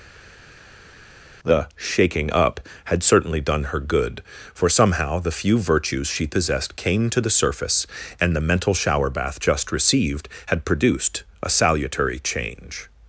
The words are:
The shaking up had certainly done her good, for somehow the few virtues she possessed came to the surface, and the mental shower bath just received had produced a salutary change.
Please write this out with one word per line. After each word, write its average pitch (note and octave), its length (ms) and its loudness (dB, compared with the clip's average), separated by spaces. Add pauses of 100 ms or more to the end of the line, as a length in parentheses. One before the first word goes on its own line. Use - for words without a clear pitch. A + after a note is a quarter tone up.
(1400)
The D#2+ 220 4 (100)
shaking D#2+ 560 0
up D#2+ 280 2 (240)
had F2 180 0
certainly E2+ 380 4
done D2+ 240 0
her D2 160 -4
good, C2+ 420 -2 (320)
for F2 160 2
somehow E2 480 2
the E2+ 140 -2
few G#2 260 0
virtues D#2 480 0
she - 220 -4
possessed D#2 480 -2
came A2 340 0
to B2 100 0
the A2 100 -2
surface, - 560 0 (340)
and F2 160 2
the D2+ 40 2
mental F2+ 340 2
shower C#2+ 360 0
bath C2+ 320 -6
just - 320 0
received C#2+ 560 0 (200)
had - 180 0
produced - 580 0 (180)
a - 60 -4
salutary C#2 720 0
change. - 680 -8 (180)